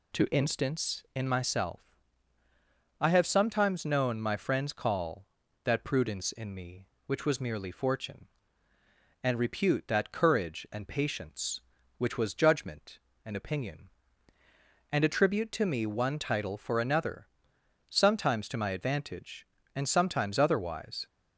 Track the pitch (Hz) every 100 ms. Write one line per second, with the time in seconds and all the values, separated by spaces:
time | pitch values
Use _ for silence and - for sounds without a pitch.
0 | _ - 208 147 139 - 135 160 - -
1 | _ 131 131 127 127 120 90 - _ _
2 | _ _ _ _ _ _ _ _ _ _
3 | 156 180 175 196 214 214 202 185 151 143
4 | 131 110 110 104 - 135 139 - 120 98
5 | 85 82 - _ _ _ - 117 - 135
6 | 117 98 - - 107 95 87 92 95 _
7 | - 135 151 131 127 110 95 - 131 131
8 | - - - _ _ _ _ _ _ _
9 | _ _ 127 120 120 - 196 117 - 107
10 | - - 165 127 85 78 - 107 98 143
11 | 147 - 82 - - - _ _ _ _
12 | 120 - 107 - 156 160 90 76 - -
13 | _ _ 113 101 - 151 110 78 - _
14 | _ _ _ _ _ _ _ _ _ 147
15 | 151 - 190 202 226 - 196 127 107 107
16 | 127 147 - 110 101 104 - 117 120 151
17 | 117 85 - _ _ _ _ _ _ -
18 | 196 214 147 113 - 120 104 95 127 143
19 | - 85 - - - _ _ - 139 180
20 | 180 135 104 101 151 135 87 78 - -
21 | - _ _